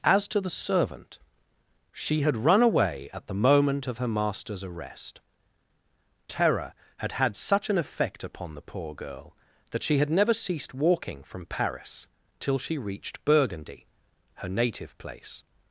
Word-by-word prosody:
As 200 +1 +5
to 205 - +1
the 185 - -4
servant, - - -1 0.7
she 155 0 0
had 145 -4 +2
run 175 - +6
away 95 - +2
at - - -10
the - - -6
moment 140 +5 +4
of 125 -2 -5
her 125 - -1
master's 105 -2 -3
arrest. 85 -4 -10 1.1
Terror - - +1 0.2
had - - -4
had 130 -5 +1
such 200 - +1
an 205 - +3
effect 170 - -2
upon 80 -3 -9
the 75 - -12
poor 80 -6 -9
girl 70 0 -11 0.4
that - - -3
she 150 - +3
had 145 +1 +2
never 205 +8 +4
ceased 180 - -2
walking 145 - 0
from 90 +4 -12
Paris - - -5 0.3
till 135 -1 0
she 155 +4 -3
reached 100 -7 -7
Burgundy, 125 - +1 0.5
her - - -8
native 115 +3 -2
place. - - -12
130 Hz, 155 wpm, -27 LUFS, 95-155 Hz, 1.1 s, run